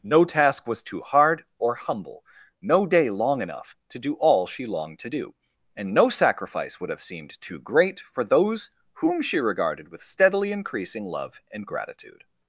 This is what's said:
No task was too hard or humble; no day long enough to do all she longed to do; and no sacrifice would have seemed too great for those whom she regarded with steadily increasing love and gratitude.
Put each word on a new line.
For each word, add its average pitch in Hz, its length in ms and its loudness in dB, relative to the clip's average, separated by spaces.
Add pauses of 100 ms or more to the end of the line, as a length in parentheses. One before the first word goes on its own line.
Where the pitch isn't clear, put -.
No 151 220 6
task 147 400 2
was 113 160 -2
too - 200 -10
hard 151 420 4 (160)
or 120 160 0
humble; 101 480 -8 (380)
no 180 240 2
day 165 240 4
long 117 320 0
enough 85 340 -10 (140)
to 135 100 -12
do 139 160 -4
all 110 320 4
she 127 180 -10
longed 80 340 -6
to 120 100 -10
do; 131 260 -6 (400)
and 98 180 -6
no 202 160 6
sacrifice 87 720 0
would 87 100 -6
have 78 140 -6
seemed 78 380 -12
too 85 180 -12
great 180 400 2
for - 240 -6
those 190 480 2 (220)
whom 339 280 0
she - 180 -2
regarded 85 500 -2
with - 140 -16
steadily 101 500 0
increasing 107 540 -6
love 71 360 -8 (100)
and 107 140 -12
gratitude. - 580 -12 (240)